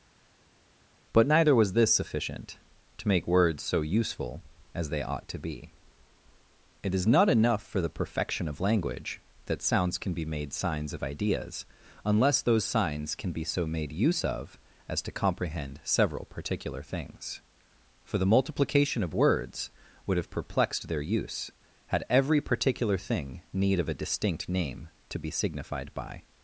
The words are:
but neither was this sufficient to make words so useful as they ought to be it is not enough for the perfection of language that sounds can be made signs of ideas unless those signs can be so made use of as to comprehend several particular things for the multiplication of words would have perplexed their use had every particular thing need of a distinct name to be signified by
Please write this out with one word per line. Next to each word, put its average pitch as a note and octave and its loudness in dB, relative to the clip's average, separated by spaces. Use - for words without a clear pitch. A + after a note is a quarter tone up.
but A#2 8
neither D#3 6
was G#2 6
this A2+ 4
sufficient - -4
to - -4
make F2+ 4
words F2 4
so E2 0
useful D#2 -2
as E2 -4
they D2+ -2
ought - -6
to D#2+ -8
be D2+ -8
it F#2 0
is F#2+ 0
not F3 6
enough A#2 4
for - -2
the E2 0
perfection - -4
of D2 -6
language D#2+ -2
that D#2+ -2
sounds F2+ 0
can F2+ -4
be D#2 -2
made D2+ -4
signs D2+ -4
of E2+ -6
ideas C#2+ -2
unless A2+ 2
those A2+ 2
signs D#2 -2
can F#2 -4
be D#2+ -4
so E2+ -2
made D#2+ -2
use A#2 0
of C2 -4
as - -4
to - -8
comprehend D#2 -2
several D#2+ 0
particular D2 -6
things - -10
for - -4
the F#2 2
multiplication C3+ 2
of F2 -4
words F2+ 0
would F#2 2
have E2+ -2
perplexed - -2
their D#2 0
use F2 -4
had - -2
every C#3 2
particular A#2 0
thing E2 -4
need F#2+ 4
of D2+ 0
a D2+ -2
distinct D#2+ -4
name D#2+ -2
to - -6
be D#2 -4
signified D2 -6
by A1 -10